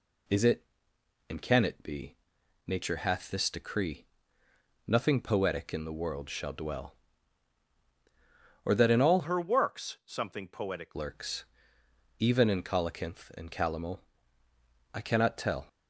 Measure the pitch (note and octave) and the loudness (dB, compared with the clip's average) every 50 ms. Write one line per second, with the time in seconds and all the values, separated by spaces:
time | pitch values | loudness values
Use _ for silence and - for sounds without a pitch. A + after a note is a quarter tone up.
0 | _ _ _ _ _ _ G2+ G2+ A2+ A#2+ A2+ - _ _ _ _ _ _ _ _ | _ _ _ _ _ _ 0 4 4 4 2 2 _ _ _ _ _ _ _ _
1 | _ _ _ _ _ _ E2+ D#2 - - B2 B2 G#2+ E2+ - _ - - D2 C#2+ | _ _ _ _ _ _ -12 -10 2 4 4 4 4 2 -2 _ -10 -8 -8 -8
2 | B1+ - - _ _ _ _ _ _ _ _ _ _ - F#2+ F2+ - - F2 D2+ | -8 -12 -16 _ _ _ _ _ _ _ _ _ _ -4 -4 -4 -2 -4 -4 -2
3 | - G2 F#2 - - - - F#2+ - - - E2+ - - - G#2+ G2 E2 C#2+ - | 0 -2 -2 -2 -4 -8 -6 -4 -4 -4 -6 -8 -12 -4 -2 -2 -2 -2 -4 -8
4 | - _ _ _ _ _ _ _ _ _ _ _ _ _ _ _ _ - G#2 A#2+ | -16 _ _ _ _ _ _ _ _ _ _ _ _ _ _ _ _ 0 0 2
5 | - D#3 C#3+ A#2 - - A2 G2 F#2+ F2+ D2 D2 - - - E2 D#2 D#2+ D#2+ D#2+ | 4 2 0 0 0 0 2 2 2 2 0 -2 -6 -6 -8 -6 -6 -6 -6 -4
6 | E2+ E2 C#2+ C#2+ C#2+ - - - - D2 C#2+ - D#2 D2+ D2 C2 C2 - _ _ | -4 -4 -4 -6 -8 -8 -8 -6 -6 -8 -6 -6 -6 -6 -6 -6 -8 -12 _ _
7 | _ _ _ _ _ _ _ _ _ _ _ _ _ _ _ _ _ _ _ _ | _ _ _ _ _ _ _ _ _ _ _ _ _ _ _ _ _ _ _ _
8 | _ _ _ _ _ _ _ _ - - _ _ _ - G#2 G#2 A#2 A2+ A#2 A#2+ | _ _ _ _ _ _ _ _ -20 -20 _ _ _ 0 4 6 6 6 6 6
9 | C3 D#3 F3+ F#3 C#3+ D#3 F3+ F3+ F3 E3+ A3+ C4 G3 - - - - - - _ | 6 6 6 4 2 0 -2 -2 0 2 2 2 2 0 -2 -10 -12 -12 -14 _
10 | _ - - - A#2 G2+ - G#2+ F#2+ F2+ - - G#2+ F#2+ F#2 E2 E2 _ - D#2+ | _ -12 -6 -6 -6 -6 -6 -10 -10 -10 -8 -6 -4 -4 -4 -6 -8 _ -8 -6
11 | D2 C#2+ - _ - - - - - _ _ _ _ _ _ _ _ _ _ _ | -6 -6 -8 _ -10 -10 -10 -10 -12 _ _ _ _ _ _ _ _ _ _ _
12 | _ _ _ _ A2 A#2+ A#2+ B2+ A#2 A2 G2+ F#2 E2+ - G2 F2+ E2+ E2+ D#2+ - | _ _ _ _ 2 2 6 6 4 4 4 0 -2 -2 -2 0 0 -2 -4 -6
13 | E2+ E2 - - - - - - E2 E2 - - F2 D#2+ D#2+ E2 E2+ E2+ F#2 - | -8 -8 -8 -12 -20 -18 -14 -14 -14 -12 -4 -2 -2 -2 -2 -4 -6 -8 -8 -10
14 | _ _ _ _ _ _ _ _ _ _ _ _ _ _ _ _ _ _ - - | _ _ _ _ _ _ _ _ _ _ _ _ _ _ _ _ _ _ -12 -10
15 | - - A#2 A2 A2+ A#2 - - - A2 D#2 C2+ - - _ _ _ | -2 0 4 4 4 2 2 0 -2 -2 -2 -2 -6 -14 _ _ _